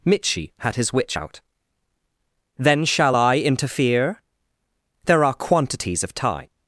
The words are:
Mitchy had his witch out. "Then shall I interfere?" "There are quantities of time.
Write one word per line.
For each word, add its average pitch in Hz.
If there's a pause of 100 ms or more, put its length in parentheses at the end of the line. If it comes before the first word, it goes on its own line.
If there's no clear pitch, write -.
Mitchy 165
had 113
his 120
witch -
out. - (1160)
"Then 147
shall 139
I 123
interfere?" 131 (840)
"There 160
are 135
quantities 127
of -
time. 80 (200)